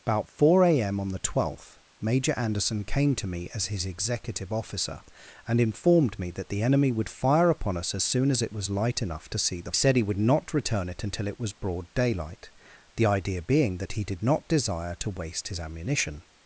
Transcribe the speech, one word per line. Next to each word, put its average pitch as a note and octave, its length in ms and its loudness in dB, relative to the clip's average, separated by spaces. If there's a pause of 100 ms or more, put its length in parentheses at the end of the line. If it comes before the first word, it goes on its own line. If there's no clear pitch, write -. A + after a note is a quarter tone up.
About G#2+ 280 -2
four F3 320 6
A E3 180 4
M G2 180 0
on G2 100 -2
the F#2 100 -4
twelfth, - 580 -2 (220)
Major B2+ 360 0
Anderson G#2+ 500 -2
came C#3+ 300 2
to - 120 -6
me F2 260 -6
as G#2+ 140 -4
his F#2+ 180 -4
executive G2+ 640 -6
officer, - 520 -6 (440)
and A#2 140 4
informed C3+ 560 4
me F2 140 -6
that F#2 180 -8
the G2+ 140 -2
enemy C3+ 280 4
would A2 180 -2
fire D#3+ 420 2
upon G2 260 -2
us - 160 -6
as G2 100 -2
soon C3 300 2
as B2 100 0
it A2+ 120 -4
was G2+ 180 -6
light G#2+ 320 0
enough E2 260 -6
to G#2+ 100 -4
see F2 220 -4
the E2 120 -8
said C3+ 240 4
he B2 60 4
would G2+ 160 0
not A#2+ 340 2
return G#2 380 0
it - 120 -8
until G2+ 260 -4
it - 120 -8
was A2+ 140 -4
broad F2+ 400 -4
daylight, F#2+ 560 -2 (460)
the A2+ 100 4
idea G2 340 2
being A#2 380 2
that F#2 160 -6
he G#2 100 -2
did F#2+ 180 -4
not C3 260 0
desire F2+ 480 -2
to - 140 -4
waste F2 380 -8
his F2+ 120 -6
ammunition. E2 640 -4 (220)